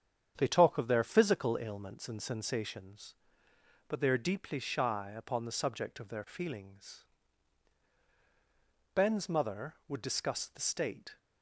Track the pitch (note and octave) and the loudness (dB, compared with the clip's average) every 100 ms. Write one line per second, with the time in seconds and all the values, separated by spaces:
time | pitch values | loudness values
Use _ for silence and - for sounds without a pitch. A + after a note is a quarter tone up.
0 | _ _ _ - C3 - E3 - A#2 A#2+ | _ _ _ -2 2 8 8 6 2 2
1 | A#2 - G3+ F#3+ A#2+ A#2 A2+ G2+ G2 - | 6 4 6 2 2 0 -4 -6 -10 -10
2 | - A2 - A2+ - A#2+ G#2 A2 F#2+ G#2+ | -10 -8 -6 -6 -2 -4 -4 -10 -14 -18
3 | - _ _ _ _ _ _ _ _ C3 | -20 _ _ _ _ _ _ _ _ 2
4 | C3+ C3 A#2 G3 - C#3+ - - B2 G#2 | 4 4 2 -2 -4 -6 -4 0 2 0
5 | G2+ G#2+ - B2 A#2 - C#3+ A2 G#2+ - | -4 -10 -2 -2 -2 -2 -2 -2 -8 -8
6 | A2+ A2 G#2 - F3 A2+ G2 G2 - - | -8 -8 -8 -6 -6 -6 -10 -20 -20 -20
7 | _ _ _ _ _ _ _ _ _ _ | _ _ _ _ _ _ _ _ _ _
8 | _ _ _ _ _ _ _ _ _ - | _ _ _ _ _ _ _ _ _ 2
9 | G3+ G#3+ - D#3+ A2+ G2+ C#3 - - C#3+ | 4 2 0 0 0 -4 -10 -14 -8 -8
10 | C3 - - A#2+ - - - - C#3 - | -4 -4 -4 -4 -10 -6 -4 -2 -4 -4
11 | - - _ _ | -16 -20 _ _